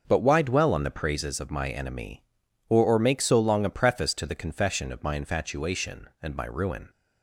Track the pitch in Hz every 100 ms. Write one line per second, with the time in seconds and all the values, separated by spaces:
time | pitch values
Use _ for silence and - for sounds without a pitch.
0 | _ 98 120 160 135 131 156 80 71 -
1 | 78 73 73 65 69 71 69 62 67 64
2 | 52 - _ _ _ _ _ 113 110 110
3 | 120 139 - 120 110 104 101 - 123 -
4 | 76 - 76 - 85 - 98 - 65 64
5 | 78 73 73 80 - 71 80 92 - -
6 | - _ 80 65 58 64 95 58 50 _
7 | _ _